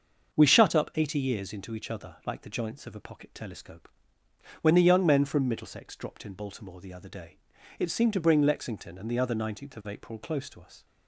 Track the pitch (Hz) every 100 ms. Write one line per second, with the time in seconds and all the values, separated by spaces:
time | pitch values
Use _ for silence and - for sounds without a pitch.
0 | _ _ _ - 147 - 208 160 - -
1 | 156 143 131 107 95 104 104 110 - 110
2 | 110 - - 117 - 113 110 120 - 101
3 | - - - - 101 90 - 82 - _
4 | _ _ _ _ - - 160 175 175 180
5 | 175 139 139 147 131 113 104 104 - -
6 | 110 - 107 92 104 - 95 90 92 90
7 | 90 90 82 _ _ _ - - 175 -
8 | 233 202 156 151 143 - - 107 104 90
9 | 107 120 127 110 110 104 139 - 104 104
10 | - 113 - 151 - - - - _ _